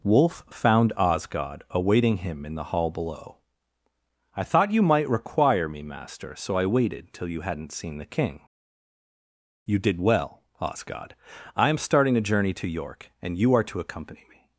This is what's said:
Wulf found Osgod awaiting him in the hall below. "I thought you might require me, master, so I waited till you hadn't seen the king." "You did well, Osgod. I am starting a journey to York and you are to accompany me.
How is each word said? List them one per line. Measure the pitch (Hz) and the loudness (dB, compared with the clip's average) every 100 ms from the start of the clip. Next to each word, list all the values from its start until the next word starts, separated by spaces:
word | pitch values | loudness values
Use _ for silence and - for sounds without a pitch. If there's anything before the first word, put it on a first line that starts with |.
Wulf | 101 110 165 - - | 6 6 6 0 -18
found | - 117 113 113 - | 0 4 4 4 2
Osgod | 90 82 - 82 69 73 - | 2 2 -2 -6 -6 -10 -4
awaiting | 90 92 110 117 101 | 0 4 4 4 0
him | 87 76 | -4 -8
in | 73 | -8
the | 80 | -8
hall | 73 87 82 | -4 -2 -2
below. | 82 82 73 - - _ _ _ _ _ _ _ _ _ | -2 -6 -8 -14 -20 _ _ _ _ _ _ _ _ _
"I | - | -8
thought | 95 160 202 | 2 2 4
you | 214 | 4
might | 180 151 143 | 4 4 2
require | 117 - - 143 104 80 | -2 0 2 4 4 0
me, | 76 | -6
master, | 73 71 67 - 67 | -10 -12 -14 -14 -14
so | - - 95 | -12 -4 0
I | |
waited | 95 123 113 67 - | 2 2 0 -2 -14
till | - 87 | -10 -6
you | 82 | -4
hadn't | 90 78 76 | -6 -6 -8
seen | - 85 73 | -10 -8 -10
the | |
king." | 76 - 117 69 _ _ _ _ _ _ _ _ _ _ _ _ - | -6 -4 -4 -6 _ _ _ _ _ _ _ _ _ _ _ _ -2
"You | 101 | 0
did | 101 87 | 0 2
well, | 95 107 71 - _ _ | 2 2 -2 -12 _ _
Osgod. | 85 - - - - - - - - - | -8 -8 -12 -12 -14 -20 -20 -20 -10 0
I | 123 | 0
am | 156 | 0
starting | - 147 135 120 | 2 2 4 2
a | |
journey | 101 104 98 | 2 0 0
to | 92 95 | -2 -6
York | 82 71 62 - _ | -6 -8 -14 -20 _
and | 92 87 | -8 0
you | 120 | 4
are | 123 | 4
to | 107 92 | 0 -6
accompany | 82 - - - _ | -8 -12 -14 -16 _
me. | _ _ | _ _